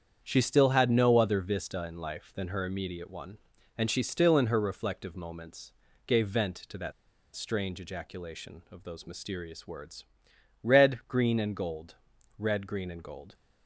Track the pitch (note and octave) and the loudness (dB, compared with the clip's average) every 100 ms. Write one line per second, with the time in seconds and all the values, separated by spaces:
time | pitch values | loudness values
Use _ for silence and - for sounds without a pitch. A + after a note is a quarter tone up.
0 | _ _ - C3+ - D3 C3+ C3 B2+ A#2+ | _ _ 0 0 4 6 6 6 4 6
1 | B2 A#2 G#2+ G2+ F2+ G2 - F#2 E2+ E2+ | 6 6 6 0 0 -4 -4 -6 -6 -8
2 | D#2+ D#2 - - F2 G2 F#2 F#2+ F#2+ F2 | -8 -8 -10 -8 -6 -4 -4 -4 -6 -8
3 | E2+ F2 D2+ A2 _ _ _ - A2+ C3+ | -10 -12 -12 -16 _ _ _ -4 -2 0
4 | A#2 - F3 D#3 A#2 A2+ G#2 - G#2 F#2 | -4 2 4 6 4 2 0 -2 -6 -6
5 | F2+ E2+ E2+ E2 E2 - - _ _ _ | -10 -8 -10 -10 -12 -16 -20 _ _ _
6 | - A#2+ G#2 A2 G2+ F2+ - F#2+ E2+ - | 2 2 4 0 0 -4 -12 -10 -10 -10
7 | _ _ _ - - A2 F#2+ F2+ F2 F2+ | _ _ _ -14 -4 -2 -2 -6 -8 -10
8 | E2+ F#2 E2+ D#2+ F2 E2+ _ F2+ F2 E2+ | -8 -10 -10 -10 -14 -16 _ -16 -12 -12
9 | - E2+ - F#2 E2+ D#2+ - D#2 D2 - | -12 -12 -6 -6 -6 -12 -12 -12 -12 -18
10 | - _ _ _ _ _ A2+ C3+ C#3 B2 | -20 _ _ _ _ _ 6 8 8 4
11 | _ B2+ A#2+ A2+ G#2+ G2+ F2+ D#2+ E2+ - | _ 2 2 2 0 -2 -4 -6 -12 -20
12 | _ _ _ - G#2+ G#2 G2 G2+ F2+ E2+ | _ _ _ -4 -2 -2 -2 -6 -6 -8
13 | D#2+ C#2 D2 - _ _ | -10 -12 -14 -20 _ _